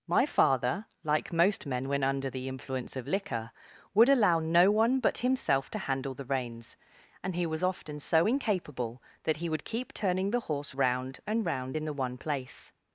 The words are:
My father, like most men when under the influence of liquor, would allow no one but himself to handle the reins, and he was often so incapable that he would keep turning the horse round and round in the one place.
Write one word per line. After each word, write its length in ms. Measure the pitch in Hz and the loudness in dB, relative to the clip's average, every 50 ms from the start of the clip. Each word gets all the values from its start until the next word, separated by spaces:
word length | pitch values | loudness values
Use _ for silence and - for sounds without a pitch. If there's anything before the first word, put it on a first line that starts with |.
| _ | _
My 180 | - 170 202 269 | 2 2 2 2
father, 600 | - - - 170 147 135 123 123 123 147 190 220 _ _ _ - | 2 4 4 4 6 4 2 2 0 0 -2 -6 _ _ _ -2
like 280 | 156 151 151 - - | 0 0 0 0 -2
most 340 | - 165 175 202 196 - - | 2 4 4 4 2 -2 -4
men 220 | 143 127 127 131 | -2 -2 -2 0
when 160 | 135 139 139 139 | 0 0 0 0
under 260 | 135 135 139 131 135 | 0 0 0 -2 -2
the 180 | 127 131 127 | -4 -4 -4
influence 480 | 131 131 131 - - 131 127 127 - - | -4 -6 -6 -6 -4 -4 -4 -4 -4 -6
of 120 | 135 117 | -6 -2
liquor, 440 | 131 165 202 - - 131 113 110 110 _ - - - - - - _ _ | 0 -2 -2 -2 -2 -4 -4 -4 -8 _ -20 -20 -20 -20 -20 -20 _ _
would 160 | 208 233 262 | 6 6 6
allow 300 | 277 254 220 180 170 165 | 6 4 4 4 4 2
no 320 | 160 160 165 170 180 202 | 0 4 4 4 6 6
one 280 | 208 214 220 233 262 262 | 4 2 2 2 2 2
but 200 | - 220 - - | 0 0 0 0
himself 500 | - 254 262 - - - 143 135 131 - | 0 0 0 0 2 0 0 0 0 -4
to 80 | - - | -8 -6
handle 340 | - - 135 135 127 135 131 | -2 -2 -2 -2 -2 -4 -6
the 120 | 135 135 | -6 -4
reins, 500 | 127 139 131 123 120 117 117 117 - - _ _ _ _ - - _ _ - - | -2 -2 -2 -2 -4 -8 -10 -10 -12 -14 _ _ _ _ -20 -20 _ _ -8 -6
and 120 | 190 165 | -4 -2
he 100 | 175 175 | -2 0
was 180 | 165 156 156 180 | 0 0 0 0
often 360 | 185 185 - - - 147 147 | 0 0 -2 -8 -8 -6 -6
so 280 | - - - 160 175 | -2 2 2 4 4
incapable 760 | 214 254 277 - 226 202 180 _ - 131 - 123 113 120 127 _ - - _ _ | 4 0 0 0 0 0 0 _ -6 -4 -4 -4 -4 -4 -10 _ -20 -20 _ _
that 140 | 160 156 | -2 -2
he 120 | 151 175 165 | 0 -2 -2
would 140 | 156 156 _ | -2 -4 _
keep 280 | - - 240 254 - | -4 -4 -4 -6 -6
turning 380 | - - 220 185 180 185 190 202 | -6 -2 0 0 0 2 0 0
the 120 | 214 240 | 0 -2
horse 320 | - - 151 143 147 - | -2 -2 -4 -4 -4 -6
round 480 | - 135 135 127 123 127 127 131 135 - _ | -2 0 0 0 0 -2 -4 -6 -8 -10 _
and 200 | - 220 226 208 | -4 -2 -2 0
round 320 | 175 143 131 127 131 135 | -2 -2 -2 -4 -4 -4
in 100 | 156 156 | -4 -4
the 80 | 156 147 | -4 -2
one 240 | 139 131 123 127 | -2 -2 -4 -4
place. 560 | 127 - 156 147 139 127 - - - - - _ _ _ _ | -6 -4 -4 -4 -4 -4 -8 -8 -10 -10 -12 _ _ _ _